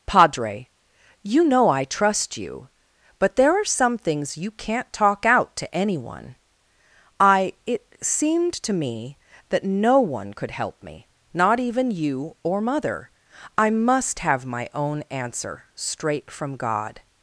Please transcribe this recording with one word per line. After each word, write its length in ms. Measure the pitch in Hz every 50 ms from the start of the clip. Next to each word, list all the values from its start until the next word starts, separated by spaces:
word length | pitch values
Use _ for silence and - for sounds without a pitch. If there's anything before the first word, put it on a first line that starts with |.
| _
"Padre, 640 | - - 196 170 156 - 135 117 107 101 107 123 _ _ _ _ _ _ _ _ _ _ _
you 220 | _ 202 226 311 349
know 260 | 302 254 254 240 185
I 140 | 139 135 135
trust 540 | _ - - 208 208 208 - - - -
you! 320 | - 95 71 64 67 127 _ _ _ _ _ _ _ _ _ _ _
But 160 | 196 190 _
there 240 | - 262 294 349 415
are 60 | 415
some 320 | - - - 262 240 240
things 400 | 220 _ 170 151 147 143 - -
you 140 | 151 170 220
can't 400 | _ - - - 220 247 254 _
talk 340 | - - 214 202 202 - -
out 300 | 226 247 233 - - _
to 180 | - 151 - -
anyone. 600 | 170 196 214 185 147 117 117 - 64 58 - 127 _ _ _ _ _ _ _ _ _ _ _ _ _ _ _ _ _
I 340 | 202 196 196 190 190 - _ _ _
it 300 | - 247 - _ _ _ _
seemed 520 | - - - - 302 302 320 339 349 349 339
to 200 | - - - 202
me 440 | 175 151 123 117 110 113 131 143 _ _ _ - - _ _
that 140 | - - -
no 360 | 196 190 196 208 233 262 277
one 340 | 254 175 131 107 98 101
could 220 | 101 - 139 113
help 300 | - - 113 92 - _
me 260 | 101 85 76 92 - _ _ _ _ _
not 260 | - 170 180 196 233 247
even 320 | 254 240 220 254 262 254
you 460 | 208 170 151 147 135 131 143 160 - _
or 180 | _ 170 185 202
mother; 500 | 220 233 277 311 - 127 101 73 - _ _ _ _ _ - - - - _
I 140 | - 220 214
must 500 | 220 220 226 240 262 262 247 - - -
have 240 | - 165 139 127 131
my 240 | 131 120 120 120 -
own 300 | - 147 147 147 147 147 - _
answer 540 | 139 135 123 120 - - - 98 76 - - _ _
straight 560 | - - - - - 160 156 151 139 - -
from 260 | - - 156 139 135
God. 440 | 123 131 117 110 107 107 110 - - _ _ _ _